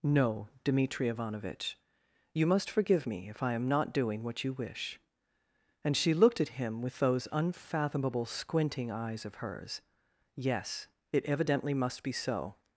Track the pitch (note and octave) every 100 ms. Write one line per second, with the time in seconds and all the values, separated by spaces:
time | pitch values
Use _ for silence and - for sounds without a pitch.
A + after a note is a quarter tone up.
0 | C#3+ D3 B2 G#2+ G#2+ - - C3+ C3 -
1 | B2 A2+ A2+ G#2+ F#2+ - - - _ _
2 | _ _ _ D#3 D#3+ G3 - - F#3+ F3+
3 | B2+ F#2+ F#2+ G#2+ B2+ A#2 B2+ C#3+ - C#3
4 | A#2+ G#2+ A#2 A#2 C3+ C3 A#2 - - -
5 | _ _ _ _ _ _ _ _ D3+ C#3+
6 | E3+ D#3+ A#3 - D3+ C3 A#2 A2+ B2 -
7 | C3 B2+ - D3+ E3+ F3 - D#3+ D3 C#3
8 | C3+ B2 A#2 - - E3 D3+ C3+ A#2+ G#2+
9 | A2+ A2 G#2 - A2 - - - _ _
10 | _ _ _ - C3 A2+ - - - _
11 | _ C#3+ - C#3+ D3+ C#3+ D3 C#3 B2 -
12 | C#3 A#2+ - G#2+ D2+ - _